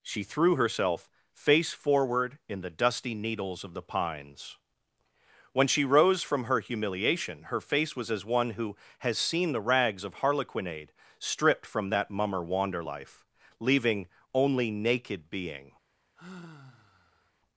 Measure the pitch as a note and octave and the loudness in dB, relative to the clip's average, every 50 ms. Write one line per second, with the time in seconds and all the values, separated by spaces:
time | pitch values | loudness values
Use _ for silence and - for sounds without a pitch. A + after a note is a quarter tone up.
0 | _ - - G#2+ F#2+ - - D3 E3 F3+ F3 C3+ A#2+ A2 - - G2+ F#2 F2 E2+ | _ -8 -8 -8 -8 -6 0 2 4 4 4 4 2 0 2 0 0 0 0 -2
1 | - _ _ _ _ _ _ - - D3+ D3 D#3+ E3 - - - - D3 C#3+ C#3 | -6 _ _ _ _ _ _ -2 4 6 6 6 4 -2 -8 -4 0 2 4 4
2 | C#3 B2 B2 B2 B2 B2 C3+ - _ - G#2 G2 F2+ F2+ E2+ E2+ A#2+ B2 A#2+ - | 4 2 0 0 -2 -2 -8 -16 _ -8 -6 -6 -6 -8 -2 2 2 2 2 0
3 | - B2+ A#2 G#2+ G#2 A2+ A2+ G2+ G2 F#2+ F2+ E2+ - F#2 E2+ F2+ - - - F#2+ | -6 -6 -6 -4 -4 -4 -4 -4 -4 -6 -6 -8 -10 -10 -10 -10 -10 -4 -2 0
4 | F2+ E2+ D#2 D2 C#2+ C#2+ C#2+ - - - - _ _ _ _ _ _ _ _ _ | 0 0 -4 -8 -12 -16 -18 -18 -18 -18 -18 _ _ _ _ _ _ _ _ _
5 | _ _ _ _ _ _ _ - - _ _ C3 C3+ C3+ - D3+ C#3+ C3 C3+ D3 | _ _ _ _ _ _ _ -20 -20 _ _ 2 2 4 2 0 2 6 6 6
6 | E3+ F#3+ F#3+ F3 - - D3 C3+ A#2+ A#2 C3 A#2 G2 - A#2+ A2 G#2+ G2+ F#2 F#2 | 6 6 4 0 -2 -2 -2 -2 0 0 0 0 0 -2 -4 -2 -2 -2 -2 0
7 | G2+ C3 E3+ F3 - - E2 D2 D#2+ - B2 A2 - - D3 D3 D#3+ D3+ - B2+ | 0 0 0 -2 -4 -8 -10 -12 -8 -6 -6 -6 -2 -2 -2 -2 -2 -2 -6 -8
8 | A2+ G2+ A2+ G2+ F#2 A2 A#2+ A#2+ A#2+ A#2+ G#2 G#2 A2+ G#2 G2+ _ - - - _ | -4 -4 -4 -4 -2 -2 0 0 0 0 -2 -4 -6 -6 -6 _ -20 -20 -20 _
9 | - B2 A2 - - - E3 E3+ F3+ E3+ C3+ A2+ G2+ A2+ B2+ C3 B2 A2+ G2+ F#2+ | -4 -2 -2 0 -2 -2 -2 -2 0 0 -2 -2 0 2 2 4 4 2 0 -4
10 | F#2+ F#2+ - - - C#3 C#3+ C#3+ B2+ - - A2+ F#2+ F2 D#2+ D#2 D#2 - _ _ | -8 -10 -6 0 0 2 2 0 -2 -2 -4 -4 -4 -4 -8 -8 -12 -16 _ _
11 | - - _ _ - - - - D3+ D#3 C3+ - - - - A#2 G2+ F#2+ G#2+ G2+ | -20 -20 _ _ -8 -8 -4 4 4 4 4 4 -2 -4 -4 -2 0 2 0 0
12 | - - G2 G2+ G#2+ G#2 F#2+ F#2 E2+ E2+ F2+ F#2+ G2 G2 F2+ F2 E2 D2+ C#2+ C#2+ | 0 0 -2 -2 0 0 0 -4 -2 0 0 0 0 0 -2 -4 -6 -6 -8 -10
13 | C#2 - - - _ _ _ _ _ - _ _ A2+ B2+ C#3 C3+ A2+ A#2+ G#2+ G2+ | -12 -16 -20 -20 _ _ _ _ _ -20 _ _ 2 2 2 4 4 2 0 0
14 | F#2 - _ _ _ _ - C3 C3+ C#3+ C3+ B2+ B2 A2+ G#2+ G#2 G#2+ A#2 B2 B2 | -6 -10 _ _ _ _ 0 2 2 2 2 0 0 -2 -2 -2 0 0 0 0
15 | B2+ - G#2+ F2 D2+ _ - G2 F2+ E2 D2 C#2 C#2 C#2+ _ _ _ _ _ _ | -2 -8 -10 -10 -8 _ -8 -6 -6 -6 -8 -12 -16 -20 _ _ _ _ _ _
16 | _ _ _ _ E3+ F3+ F#3 F3+ E3+ E3 D#3 C#3+ C3+ C3 A#2+ A2+ G#2 G2 F#2+ _ | _ _ _ _ -20 -18 -16 -16 -16 -18 -20 -20 -20 -20 -20 _ _ _ _ _
17 | _ _ _ _ _ _ _ _ _ _ _ | _ _ _ _ _ _ _ _ _ _ _